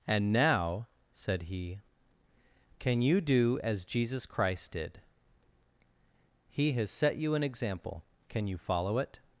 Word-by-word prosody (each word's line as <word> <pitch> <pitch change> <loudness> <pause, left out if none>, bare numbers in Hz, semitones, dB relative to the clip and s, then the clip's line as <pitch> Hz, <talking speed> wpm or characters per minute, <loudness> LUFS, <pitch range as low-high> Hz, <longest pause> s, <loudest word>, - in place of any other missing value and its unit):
"And 105 -1 +3
now," 115 - +4 0.3
said 90 -2 -3
he, 90 +1 -7 1.0
"can 120 -2 +2
you 160 +11 +5
do 125 -5 +4
as 105 -5 -2
Jesus 120 +4 -1
Christ 95 -3 -1
did? - - -7 1.5
He 145 0 +1
has 110 -4 -1
set 150 -1 +3
you 155 0 -1
an 150 -1 +2
example, 105 - -4 0.2
can 105 -2 -3
you 95 -2 -4
follow 90 +5 -1
it?" 135 - -3
115 Hz, 135 wpm, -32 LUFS, 95-130 Hz, 1.5 s, you